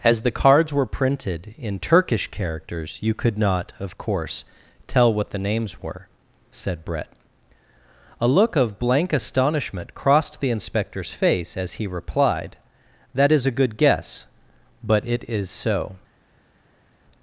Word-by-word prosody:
"As 115 -1 +4
the 125 - +1
cards 145 +5 +5
were 140 -2 +1
printed 110 -9 -3
in 105 -7 -5
Turkish 125 - +3
characters 80 -3 -6
you 110 +1 +1
could 115 -1 -1
not, 95 -4 0
of 95 -2 -8
course, - - -2 0.4
tell 120 -2 +4
what 105 -1 -2
the - - -5
names 100 0 -3
were," - - -9 0.4
said 85 -4 -2
Brett. 80 -2 -7 1.1
A 120 - +2
look 200 - +4
of 115 -8 +1
blank 135 +8 +1
astonishment 130 - 0
crossed 145 +3 +2
the 135 - +1
inspector's 115 -4 -3
face 85 -2 +1
as 95 -1 -1
he 110 - -5
replied: 90 -3 -1 0.6
"That 140 +3 +4
is 150 -4 +4
a 135 -3 0
good 125 -5 +1
guess, - - +2 0.6
but 110 +1 +1
it 120 0 -2
is 100 -5 -1
so. 95 - -1
115 Hz, 145 wpm, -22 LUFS, 95-135 Hz, 1.1 s, cards